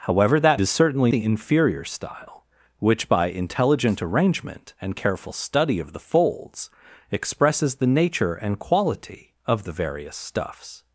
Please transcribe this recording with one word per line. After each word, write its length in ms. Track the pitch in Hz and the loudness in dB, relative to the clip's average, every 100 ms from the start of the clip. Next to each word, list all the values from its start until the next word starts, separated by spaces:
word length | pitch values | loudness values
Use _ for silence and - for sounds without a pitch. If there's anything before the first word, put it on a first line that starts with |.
However 380 | - 92 104 151 | 0 2 4 4
that 220 | 156 131 | 4 4
is 100 | 98 | 0
certainly 420 | - 165 135 123 | 2 2 4 2
the 140 | 120 | 2
inferior 600 | 110 107 - 156 151 80 | 0 -2 2 4 4 0
style 540 | - - - - - - _ _ _ _ | -8 -12 -12 -14 -18 -20 _ _ _ _
which 300 | 104 113 - | 2 2 2
by 180 | 92 87 | 2 2
intelligent 760 | 87 90 - 127 143 123 101 | -2 -6 0 2 4 2 0
arrangement 720 | 85 110 190 - - - - _ | -2 2 2 0 -6 -14 -18 _
and 140 | 95 95 | -8 -2
careful 360 | 104 92 - | -2 -2 -8
study 480 | - - 139 160 95 | -12 -4 0 0 -2
of 120 | 76 | -4
the 80 | 82 | -12
folds 720 | - 165 160 - - - - _ - - _ | 0 2 2 -2 -14 -16 -18 _ -20 -20 _
expresses 680 | 98 - - 147 - 143 127 | -6 -6 0 0 2 -2 0
the 100 | 127 | 2
nature 480 | 139 170 - 87 | 2 0 0 -2
and 260 | 82 104 101 | -2 -4 -4
quality 760 | - 185 190 104 - 98 - _ - | 0 0 0 -4 -10 -18 -20 _ -4
of 180 | 113 | -2
the 80 | 98 | -4
various 440 | 80 80 73 73 - | -4 -4 -6 -10 -14
stuffs. 680 | - - - - - - _ | -6 -6 -6 -12 -20 -20 _